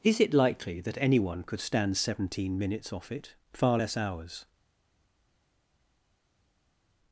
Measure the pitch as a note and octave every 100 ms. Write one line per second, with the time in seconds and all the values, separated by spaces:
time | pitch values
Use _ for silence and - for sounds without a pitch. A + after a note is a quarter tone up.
0 | G#3+ A3 G#3+ D3 C3 - - F2 G2+ A#2
1 | C3 C3 F#2 F2 E2+ G#2+ - A2+ G2+ F#2+
2 | - G#2+ F#2+ - F#2+ F#2 G2 G#2+ - F#2+
3 | - B2 - _ _ - B2+ A#2 G#2+ A#2+
4 | G#2 E2+ E2 - - _ _ _ _ _
5 | _ _ _ _ _ _ _ _ _ _
6 | _ _ _ _ _ _ _ _ _ _
7 | _